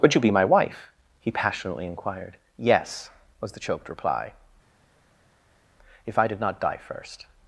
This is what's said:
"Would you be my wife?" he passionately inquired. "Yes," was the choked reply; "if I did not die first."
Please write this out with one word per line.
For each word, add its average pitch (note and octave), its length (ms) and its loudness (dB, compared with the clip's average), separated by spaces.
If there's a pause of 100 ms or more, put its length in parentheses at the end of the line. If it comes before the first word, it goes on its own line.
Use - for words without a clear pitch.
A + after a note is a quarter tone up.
"Would D3 140 6
you D#3 60 6
be A2+ 100 6
my F#2+ 140 6
wife?" - 460 0 (280)
he - 120 -2
passionately F#2+ 540 -4
inquired. F#2 520 -10 (200)
"Yes," - 540 0 (280)
was G#2 120 -8
the - 80 -18
choked - 280 -6
reply; B1 460 -4 (1700)
"if A2+ 100 -2
I A2+ 100 4
did G#2 120 -4
not G2 220 -2
die - 160 0
first." - 480 -14 (220)